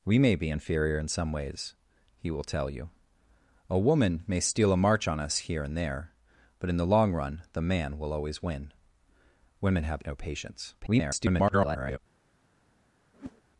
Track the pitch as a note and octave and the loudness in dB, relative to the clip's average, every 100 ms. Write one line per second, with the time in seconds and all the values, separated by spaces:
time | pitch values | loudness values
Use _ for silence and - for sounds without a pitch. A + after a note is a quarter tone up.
0 | - A#2 C3+ E2+ D#2 D#2 - D#2+ D#2 D2+ | 4 6 6 4 0 -2 -2 0 2 0
1 | D#2 - D#2 D2+ C#2 - - _ _ _ | -2 -4 -2 -4 -6 -10 -14 _ _ _
2 | _ _ F2 D2+ - D#2+ C#2 B1+ E2 _ | _ _ -6 -4 -4 -4 -4 -6 -12 _
3 | _ _ _ _ _ _ _ F#2+ A2+ D#3+ | _ _ _ _ _ _ _ 2 4 4
4 | G#2 E2 - F2+ - - G#2 F#2 G2+ A2 | 2 0 -2 -2 0 2 4 6 4 4
5 | - D2+ D2 - - D#2+ C#2+ D#2+ D#2+ C2+ | 0 -2 -2 -4 -4 -4 -4 -4 -4 -4
6 | E2 _ _ _ _ _ F2+ F2 F2 G#2+ | -10 _ _ _ _ _ -2 0 4 4
7 | G#2+ E2 C#2 D#2+ - - E2+ F#2 D2 D2+ | 4 0 -4 -8 -8 -4 0 0 -2 -6
8 | D2+ D2+ D2+ D2 F2 C#2+ C#2+ _ _ _ | -4 -4 -4 -4 -6 -6 -10 _ _ _
9 | _ _ _ _ _ _ G2 F#2 D#2 D2 | _ _ _ _ _ _ 2 2 0 -4
10 | - C#2+ - D2 - - - _ - A2+ | -6 -8 -8 -8 -10 -14 -16 _ 2 2
11 | C#2+ - G#2 F2 G2+ G2+ F#2+ D2 C2+ C2 | 2 0 0 4 4 4 2 -2 -4 -6
12 | _ _ _ _ _ _ _ _ _ _ | _ _ _ _ _ _ _ _ _ _
13 | _ _ C4+ _ _ | _ _ -18 _ _